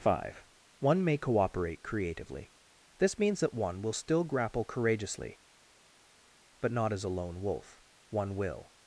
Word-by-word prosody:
Five, - - +1 0.3
One 155 +7 +5
may 155 -5 +4
cooperate 95 - +1
creatively. 95 -7 -5 0.4
This 190 +2 +3
means 205 -4 +3
that 160 - +2
one 100 -4 -2
will 110 0 -1
still 160 +9 +2
grapple 120 -6 0
courageously, 110 -5 -1 1.2
but 125 - +1
not 110 -2 +1
as 95 - -3
a 95 - -2
lone 90 -1 -5
wolf. 100 - -5 0.3
One 100 -2 -2
will. 95 -5 -4
110 Hz, 140 wpm, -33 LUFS, 95-140 Hz, 1.2 s, One